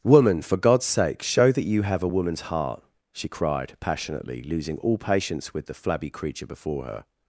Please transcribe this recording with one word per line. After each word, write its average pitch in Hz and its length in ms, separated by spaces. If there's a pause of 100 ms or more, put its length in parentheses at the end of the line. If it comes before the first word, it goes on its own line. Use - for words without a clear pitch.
"Woman, 113 380
for 95 160
God's 120 280
sake, - 360
show 123 300
that 131 140
you 104 180
have 98 180
a 92 60
woman's 87 360
heart," 71 400 (300)
she - 160
cried 69 540
passionately, 69 600
losing 78 360
all 113 200
patience 98 560
with 78 120
the - 80
flabby 80 360
creature - 360
before 71 400
her. 53 180 (240)